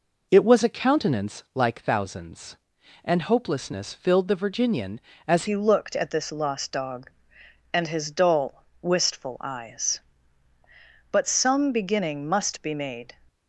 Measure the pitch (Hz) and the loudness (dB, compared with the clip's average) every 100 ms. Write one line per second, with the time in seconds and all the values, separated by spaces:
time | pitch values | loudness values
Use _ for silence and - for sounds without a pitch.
0 | _ _ _ 190 208 240 226 - 247 302 | _ _ _ 6 8 4 4 0 2 2
1 | 196 113 101 - _ 127 120 - - 113 | 2 0 -2 -8 _ 0 0 0 0 0
2 | 98 98 85 80 - - _ _ _ - | 0 -8 -14 -16 -18 -20 _ _ _ -12
3 | - 175 156 240 240 139 - 98 101 - | -2 -2 2 0 0 -6 -4 -10 -10 -4
4 | - 180 190 185 202 196 247 165 95 107 | 2 2 2 -2 -2 0 0 0 -4 -10
5 | _ - - 170 208 202 208 196 - - | _ -14 0 0 2 0 4 2 2 -6
6 | 170 160 - 151 147 135 - 143 131 127 | -2 -4 -4 -4 -4 -4 -6 -6 -6 -10
7 | 131 _ _ - - _ _ 175 165 160 | -14 _ _ -20 -20 _ _ -4 -2 -4
8 | 151 147 180 156 135 _ _ _ 175 180 | -6 2 4 4 0 _ _ _ 0 2
9 | - - 135 120 135 127 117 - - - | 0 -4 -12 -10 -8 -10 -12 -8 -6 -6
10 | _ _ _ _ _ _ _ - - _ | _ _ _ _ _ _ _ -20 -20 _
11 | _ 202 196 - 262 269 285 233 185 214 | _ -2 0 0 2 2 2 0 0 0
12 | 165 147 147 202 - - 156 151 143 120 | 0 -4 -2 -2 -2 -6 -6 -6 -6 -8
13 | 120 - _ _ | -14 -20 _ _